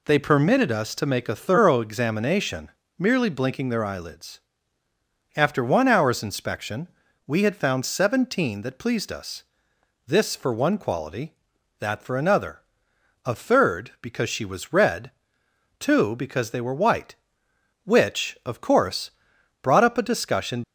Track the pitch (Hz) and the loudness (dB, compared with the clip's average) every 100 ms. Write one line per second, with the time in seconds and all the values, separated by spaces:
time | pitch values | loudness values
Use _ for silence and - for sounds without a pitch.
0 | - 147 - 143 156 269 196 107 110 - | 2 0 4 4 6 4 2 -2 -4 -4
1 | 147 127 - 107 - 190 202 127 107 107 | -2 -2 -2 -6 0 4 6 4 0 -2
2 | 117 107 117 196 - 82 78 _ _ - | -2 -2 -2 -2 -4 -10 -12 _ _ -4
3 | 190 262 233 131 131 131 131 117 104 95 | -2 0 0 -2 -4 -2 -4 -2 -2 -6
4 | 85 - - - _ _ _ _ _ _ | -10 -16 -20 -20 _ _ _ _ _ _
5 | _ _ _ - 147 - 120 190 262 175 | _ _ _ -2 0 0 2 4 4 4
6 | 139 117 107 - - 92 - 107 175 _ | 4 0 -4 -8 -8 -8 -8 -10 -10 _
7 | _ _ - 160 208 196 143 131 127 - | _ _ -4 0 0 0 -2 -2 -4 0
8 | 196 262 254 - 147 101 117 - 233 233 | 0 2 -2 -2 -2 -4 -8 -6 -4 -4
9 | - 73 - - _ _ _ _ _ _ | -6 -12 -12 -16 _ _ _ _ _ _
10 | - 175 214 - 135 113 147 208 - 87 | 0 0 0 -4 -4 0 0 0 -2 -4
11 | 78 98 156 _ _ _ _ _ 107 107 | -6 -10 -12 _ _ _ _ _ -6 -6
12 | - 127 160 196 90 - _ _ _ _ | -4 -2 2 2 0 -14 _ _ _ _
13 | _ _ - 117 - 254 202 87 113 _ | _ _ -8 -8 2 4 4 0 -10 _
14 | 120 - 117 - 101 92 - 170 175 87 | -12 -6 -4 -4 -8 -10 -2 2 2 0
15 | 127 _ _ _ _ _ _ _ - 285 | -12 _ _ _ _ _ _ _ 0 2
16 | 101 113 131 135 117 127 120 135 220 82 | 2 -2 -4 -4 -4 -4 -6 0 0 0
17 | - - _ _ _ _ _ _ - 220 | -6 -20 _ _ _ _ _ _ 2 4
18 | 104 - - - - 117 - 277 92 - | 4 -2 -8 -8 -10 -8 2 2 2 -6
19 | - _ _ _ _ _ 131 156 233 233 | -12 _ _ _ _ _ 4 4 4 2
20 | 220 233 - 104 - 120 117 | -2 -4 -2 -2 -2 -8 -8